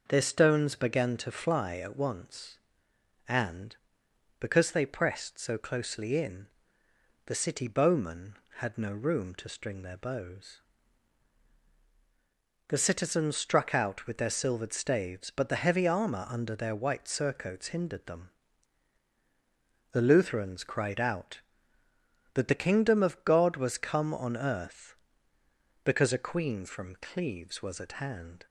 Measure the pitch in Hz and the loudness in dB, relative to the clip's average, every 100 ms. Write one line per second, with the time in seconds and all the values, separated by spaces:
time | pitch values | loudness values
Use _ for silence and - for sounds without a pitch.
0 | - 143 - - 156 151 147 - 123 131 | 2 2 2 6 6 6 2 0 0 2
1 | 123 120 - - - 160 95 87 92 113 | 0 0 -6 -4 0 0 0 -4 -8 -2
2 | 139 92 - - - - _ _ _ _ | -4 -4 -12 -16 -16 -20 _ _ _ _
3 | _ _ - 123 101 85 107 - _ _ | _ _ 0 0 0 -6 -14 -18 _ _
4 | _ _ _ _ 156 165 165 175 135 - | _ _ _ _ 2 4 4 0 -2 0
5 | 165 - - - - 113 - 123 113 - | 0 0 -12 -10 -6 -6 -2 -4 -4 -6
6 | 107 147 135 92 98 _ _ _ _ _ | -2 -2 -2 -8 -16 _ _ _ _ _
7 | _ _ - 120 - - 120 117 156 170 | _ _ -6 -4 -2 -2 -2 4 6 4
8 | 87 85 98 101 _ - 120 107 104 104 | 0 -6 -14 -18 _ -8 -6 -4 -4 -2
9 | 135 156 92 87 - - 110 98 90 90 | -2 -2 -4 -10 -14 -10 -10 -8 -10 -8
10 | 123 131 87 95 - - _ _ _ _ | -6 -6 -8 -14 -18 -20 _ _ _ _
11 | _ _ _ _ _ _ _ _ _ _ | _ _ _ _ _ _ _ _ _ _
12 | _ _ _ _ _ _ - 143 - 185 | _ _ _ _ _ _ -4 0 2 2
13 | 165 170 151 143 - 156 - 135 104 95 | 0 0 0 -2 2 2 4 0 0 -2
14 | - 113 117 - 135 120 113 - - 123 | -10 -4 -2 0 0 -2 -4 -4 0 0
15 | 90 92 - - 135 135 170 175 175 180 | 0 -8 -8 -4 -2 2 2 4 2 2
16 | 214 101 95 120 113 110 113 107 131 127 | 0 -2 -4 -4 -4 -4 -4 -2 -2 -2
17 | - - 143 131 95 92 - 170 175 95 | -6 -2 -2 -2 -8 -10 -6 -4 -4 -6
18 | - 85 92 _ _ _ _ _ _ _ | -10 -14 -14 _ _ _ _ _ _ _
19 | _ _ _ _ _ _ _ _ _ 123 | _ _ _ _ _ _ _ _ _ 2
20 | 120 165 185 117 98 90 - - 104 98 | 8 8 8 -2 -4 -8 -6 -4 -4 0
21 | 120 95 - - _ _ _ _ _ _ | 0 0 -8 -20 _ _ _ _ _ _
22 | _ _ _ - 120 - 175 208 220 214 | _ _ _ -2 2 2 4 4 6 6
23 | 185 - - 160 175 165 127 - - 151 | 4 0 4 6 6 2 -2 -2 -2 0
24 | 156 151 123 117 139 101 82 - - - | 0 -2 -4 0 0 0 -4 -12 -20 -20
25 | _ _ _ _ _ _ _ _ - - | _ _ _ _ _ _ _ _ 0 4
26 | 139 127 - 175 156 104 90 - 92 90 | 2 2 -2 -2 -2 -4 -6 -10 -12 -12
27 | - - 165 90 85 - 101 87 92 - | -10 -6 -4 -6 -10 -8 -8 -8 -10 -8
28 | 139 101 82 87 - | -8 -8 -12 -16 -20